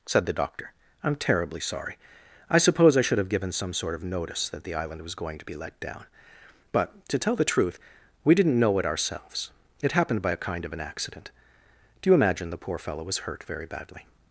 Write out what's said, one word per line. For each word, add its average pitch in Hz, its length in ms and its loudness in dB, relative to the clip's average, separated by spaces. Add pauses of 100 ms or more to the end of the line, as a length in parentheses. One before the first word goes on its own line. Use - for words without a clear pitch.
said - 200 2
the 87 80 -2
Doctor. - 380 -4 (320)
"I'm 147 120 0
terribly 85 440 0
sorry. - 380 -8 (520)
I - 80 4
suppose 165 400 8
I 131 40 6
should 120 160 2
have 95 120 -2
given 95 220 0
some 90 220 -6
sort 82 220 -4
of 82 80 -10
notice 90 460 -4
that - 140 -10
the 85 100 -8
island 80 280 -6
was 85 140 -10
going 80 220 -8
to 78 80 -16
be 82 100 -10
let 78 240 -12
down. - 260 -10 (680)
But, - 380 -2
to 135 100 0
tell 233 160 0
the 165 100 2
truth, 92 340 0 (440)
we 156 120 8
didn't 165 240 4
know 104 200 4
it 87 60 -2
ourselves; - 680 -6 (300)
it 143 100 0
happened 143 300 0
by 90 100 0
a 87 80 0
kind 85 280 -6
of 82 80 -8
an 80 80 -8
accident. - 500 -10 (680)
Do 185 100 4
you 185 40 10
imagine 92 360 4
the 85 60 -6
poor 85 220 -6
fellow 78 240 -8
was 90 160 -4
hurt - 240 -8
very 80 240 -8
badly?" - 400 -14 (240)